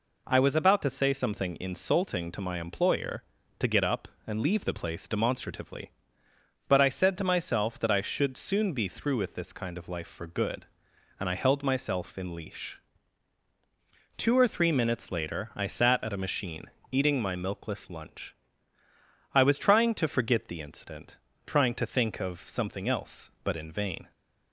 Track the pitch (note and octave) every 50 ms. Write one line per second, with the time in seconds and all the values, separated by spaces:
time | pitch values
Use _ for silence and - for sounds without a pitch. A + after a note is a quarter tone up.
0 | _ _ _ _ _ - C3 C3 C3 C#3 C3 D#3 D3 F#3 G#3 G3 - C#3 - -
1 | C#3 C#3 C3+ - - A2 G2+ - F#2+ F2+ E2+ - - F#2 F#2+ - - - C#3 E3+
2 | F#3+ - - F#2 E2+ E2+ - - F#2+ F#2 F2+ F2 E2 E2+ - - F3 F#3 D3+ -
3 | - - - A2 _ _ _ _ _ _ _ _ - A#2 G#2+ G2+ F2+ F2+ A2 -
4 | - - _ _ _ - G#2+ G#2+ A#2 E3 G#3 G#3 - - - - - E2+ E2 E2
5 | - - - G#2 A2+ A#2+ B2+ - - G2 - - E2+ - - - - - _ _
6 | _ _ _ _ _ _ _ _ _ _ _ _ _ _ C#3 C3+ C#3 C3+ - -
7 | F#3 F#3+ F#3+ - F#3+ F#3 F3+ F3 - - B2+ G#2+ G#2 A2+ - - - G#2+ G#2 G2
8 | G2+ - - - C#3+ C3+ C3 - - - G3 G#3 A3 G3 C#3+ A#2+ G#2 F#2 - -
9 | - D3 C#3 A#2 F#2+ - - F#2 F2 - - - G2 F2+ F2 F2 - - F2 F2
10 | E2+ - - - F2+ E2 E2 A#2+ A2+ E2+ - - - _ _ _ _ _ _ _
11 | _ _ _ _ F#2+ F#2 F2+ - - C3 C#3 C#3 C#3+ C#3 C3 B2+ - - F#2+ F2+
12 | F2 - - F#2+ F2+ F2+ E2+ E2+ D#2 D2 - - - - - - _ _ _ _
13 | _ _ _ _ _ _ _ _ _ _ _ _ _ _ _ _ _ _ _ _
14 | _ _ _ - - A#3 A#3+ B3+ B3+ A3+ - - E3+ E3+ D#3+ B2+ A#2+ A#2 A#2 -
15 | - - F#2+ E2+ D#2 D#2 E2+ F2 G#2+ A2+ - G#2 G2+ G2 - - A#2+ A#2+ B2+ -
16 | - A2+ G2+ F#2+ F#2+ F#2 - - - F2 D#2+ - - - _ _ _ _ C3 C3+
17 | C#3 D3 C#3+ C3 A2 F#2+ F2+ F2+ F2+ F#2+ G#2 _ - - G2+ - - - F2 D#2+
18 | D#2 - _ - - - _ _ _ _ _ _ _ _ _ _ _ _ _ _
19 | _ _ _ _ _ _ - C#3 C3 C3+ C3+ - - - G3+ A3 A#3 A#3 A3 -
20 | E3 D3 - C3+ A#2+ G#2+ A#2+ A2+ - - - D#2+ D2+ C#2+ - - - - D#2+ D2+
21 | - - - _ _ _ _ _ _ - - D3 C3+ B2 A#2 - A#2+ - - C3
22 | A#2 A2 - - G#2 F#2 F2+ - - - - - A2 G#2 - G2 F#2 A#2 C3 G2+
23 | - - - - - - _ _ _ G2 F2 D#2+ D#2 D#2+ E2 G#2 G#2 G2 E2 -
24 | - - _ _ _ _ _ _ _ _